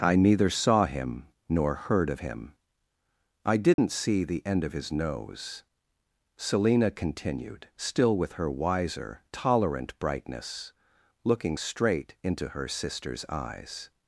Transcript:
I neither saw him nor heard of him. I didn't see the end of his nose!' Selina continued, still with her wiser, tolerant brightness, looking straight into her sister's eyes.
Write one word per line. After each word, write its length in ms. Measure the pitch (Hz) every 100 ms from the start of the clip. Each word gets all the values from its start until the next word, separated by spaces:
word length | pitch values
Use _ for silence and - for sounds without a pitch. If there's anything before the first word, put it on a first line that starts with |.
I 120 | 90
neither 340 | 92 98 104 95
saw 360 | - - 110
him 420 | 85 67 64 60 - _ -
nor 280 | 82 73
heard 340 | 71 - 101 76
of 120 | 69
him. 360 | 73 57 60 _ _ _ _ _ _ _ _ _ -
I 100 | 110
didn't 360 | 131 175 101
see 320 | - - 101
the 220 | 87 87 98
end 160 | 95
of 120 | 76
his 180 | 78 69
nose!' 720 | 76 80 64 53 50 - - _ _ _ _ _ _ _ _
Selina 540 | - 107 107 120 107
continued, 760 | - 85 76 - 67 57 - - -
still 400 | - - 120 98
with 160 | 82
her 160 | - 80
wiser, 720 | 67 82 90 85 - 55 53 _
tolerant 680 | - 131 120 92 67 64 -
brightness, 760 | 78 69 - 60 - - - _ _ _ _ _
looking 320 | 117 117 85
straight 600 | 78 - - 117 82 - -
into 260 | 92 85 71
her 180 | 71 67
sister's 560 | - 76 - 73 60 -
eyes. 640 | 76 60 50 - - - _